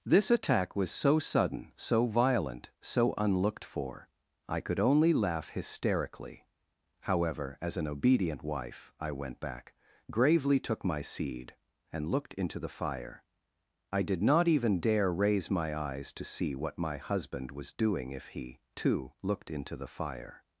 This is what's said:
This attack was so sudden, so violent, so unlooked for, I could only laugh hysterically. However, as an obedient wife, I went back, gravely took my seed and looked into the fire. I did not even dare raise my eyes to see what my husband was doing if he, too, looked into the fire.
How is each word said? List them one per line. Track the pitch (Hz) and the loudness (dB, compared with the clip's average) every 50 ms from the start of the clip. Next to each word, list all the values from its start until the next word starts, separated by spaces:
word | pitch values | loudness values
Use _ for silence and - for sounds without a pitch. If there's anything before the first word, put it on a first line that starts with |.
| _ | _
This | 113 143 196 214 - | 6 6 6 6 6
attack | 240 233 - - 127 101 92 - - | 2 2 4 2 4 2 2 0 0
was | 98 95 87 | -2 0 0
so | - - - 139 151 156 | -2 2 4 4 4 4
sudden, | - - - 131 95 - - 58 - - _ | 2 2 2 2 2 2 0 -4 -8 -10 _
so | - - - 120 113 123 | -12 -2 2 2 2 2
violent, | 117 104 117 123 135 127 107 80 67 58 - - - _ _ | 4 4 4 4 4 4 2 0 -2 -4 -8 -12 -18 _ _
so | - - - 123 117 120 - - | -12 -2 2 2 2 2 2 0
unlooked | 107 104 95 92 92 107 - - - | 2 2 2 4 2 0 0 -4 -18
for, | - - 78 69 65 - - - _ _ _ _ _ _ _ _ - | -8 -6 -4 -4 -4 -8 -10 -16 _ _ _ _ _ _ _ _ -4
I | 85 82 | -4 -4
could | - - 87 92 | -2 -2 0 2
only | 101 123 143 151 160 170 165 | 2 4 4 4 4 4 4
laugh | 127 104 90 82 82 - - | 2 2 0 0 -4 -6 -6
hysterically. | - 101 - - - - - 113 98 85 73 69 - - 60 64 67 - _ _ _ _ _ _ _ _ _ _ _ _ | -8 -8 -6 -6 -8 -4 -2 0 0 0 -2 -4 -8 -12 -12 -12 -12 -16 _ _ _ _ _ _ _ _ _ _ _ _
However, | - 101 95 87 85 82 73 69 71 67 69 _ | -4 -2 0 2 2 0 -2 -4 -6 -6 -6 _
as | - 87 - | -6 -4 -2
an | 90 80 | -2 -2
obedient | 76 73 71 78 123 131 107 95 82 76 65 | -2 -2 2 4 4 4 4 2 -2 -2 -4
wife, | 71 76 76 69 62 60 - - - - _ _ | -6 -6 -4 -4 -6 -8 -12 -14 -20 -20 _ _
I | 78 78 | -6 -6
went | 71 67 69 67 62 _ | -4 -6 -6 -8 -8 _
back, | - 69 64 62 - - _ _ _ _ _ _ _ - | -8 -8 -8 -10 -14 -20 _ _ _ _ _ _ _ -6
gravely | - 107 123 147 170 160 131 139 143 131 | 0 2 4 4 4 2 4 2 2 2
took | - - 113 - - | 2 -2 -4 0 0
my | 92 78 73 73 | -2 0 -2 -4
seed | - - - 80 69 64 62 64 - - _ _ _ _ _ _ _ - | -6 -4 -4 -4 -4 -4 -8 -10 -14 -18 _ _ _ _ _ _ _ -4
and | 78 76 80 | -4 -2 0
looked | 107 143 - - - | -2 -2 -2 -4 -4
into | - 95 85 - | -4 -4 -2 -2
the | 85 78 78 | -4 -6 -8
fire. | - - 90 78 67 65 60 58 57 - _ _ _ _ _ _ _ _ _ _ _ _ _ _ 95 | -6 -4 -4 -4 -4 -4 -8 -10 -14 -16 _ _ _ _ _ _ _ _ _ _ _ _ _ _ -2
I | 98 | -2
did | 95 90 95 85 95 | 0 0 0 2 4
not | 123 147 165 175 | 4 4 4 6
even | 170 160 135 113 113 98 87 | 4 4 4 4 2 2 2
dare | 82 113 110 107 101 92 87 | 2 2 2 4 2 2 2
raise | 87 101 104 104 98 87 - | 2 2 2 2 2 2 2
my | 98 87 80 80 78 | 0 0 2 0 -2
eyes | 76 76 71 67 69 69 - - | -2 -2 -4 -4 -6 -8 -10 -8
to | - - | -8 -6
see | - - - 87 76 67 | -6 -2 -2 -2 -2 -2
what | 67 76 76 - - | -2 -4 -6 -4 -4
my | 82 78 73 | -4 -4 -4
husband | 71 - - 101 95 76 - - 67 65 - | -6 -4 -2 -2 -2 -2 -4 -6 -6 -6 -6
was | 67 71 67 - | -6 -8 -10 -10
doing | - - 110 110 95 73 64 65 | -4 0 0 2 2 0 -2 -4
if | 67 65 - - | -8 -8 -10 -10
he, | - 78 64 64 62 _ _ _ _ | -10 -10 -10 -10 -14 _ _ _ _
too, | - - 143 110 78 65 64 _ _ | -2 0 0 0 0 -2 -6 _ _
looked | - 95 104 - - - | -2 -2 -2 -4 -4 -6
into | 76 73 69 - - | -6 -6 -4 -6 -6
the | 65 69 | -8 -8
fire. | 67 - - 80 73 65 60 58 57 - - _ _ _ _ | -10 -6 -6 -6 -6 -6 -8 -10 -12 -16 -18 _ _ _ _